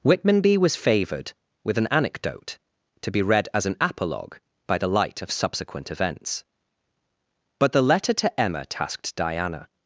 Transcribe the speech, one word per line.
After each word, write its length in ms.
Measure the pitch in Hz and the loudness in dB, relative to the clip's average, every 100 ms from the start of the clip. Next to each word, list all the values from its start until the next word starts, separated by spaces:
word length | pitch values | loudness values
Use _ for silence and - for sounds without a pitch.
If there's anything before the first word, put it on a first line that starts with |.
Whitmonby 540 | 127 180 202 202 196 202 | 4 4 4 4 4 4
was 180 | 175 | 2
favoured 580 | - - 107 92 73 - _ _ _ | 2 2 2 0 -6 -10 _ _ _
with 140 | - 107 | -2 0
an 100 | 110 | 2
anecdote, 640 | 147 123 - 78 55 - - _ _ _ _ | 0 0 -4 -8 -8 -16 -18 _ _ _ _
to 100 | - | -4
be 100 | 101 | -2
read 260 | 98 107 - | 2 2 2
as 140 | 107 95 | -2 -2
an 80 | 95 | -2
apologue 560 | 170 - 90 62 - - _ _ | -4 -2 -4 -4 -10 -18 _ _
by 120 | - 90 | -4 -2
the 100 | 92 | 2
light 360 | 101 95 - | 0 0 -4
of 80 | 92 | -10
subsequent 580 | - - - 90 76 67 | -4 -4 -4 -8 -10 -10
events. 540 | 80 92 - - - _ _ _ _ _ _ _ _ _ _ _ _ | -4 -4 -4 -10 -10 _ _ _ _ _ _ _ _ _ _ _ _
But 160 | 135 | 2
the 80 | 143 | 4
letter 320 | 131 175 - | 4 2 2
to 260 | 233 220 - | -2 -2 0
Emma 260 | 107 78 | -2 -2
tasked 500 | 67 - 71 - - | -8 -8 -8 -8 -10
Diana. 520 | - 82 82 87 78 80 _ | -4 -4 -2 -4 -6 -12 _